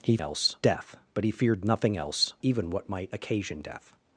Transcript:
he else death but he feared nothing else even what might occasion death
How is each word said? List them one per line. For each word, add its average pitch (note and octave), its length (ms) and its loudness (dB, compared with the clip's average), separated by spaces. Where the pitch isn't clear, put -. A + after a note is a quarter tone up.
he A#2 160 4
else D2+ 420 -2
death - 380 2
but G#2 100 0
he G#2+ 80 2
feared A2+ 320 2
nothing G#2+ 320 2
else D2+ 460 -2
even A#2 280 0
what F#2 200 -4
might F#2 220 -6
occasion G2 500 -4
death - 320 -14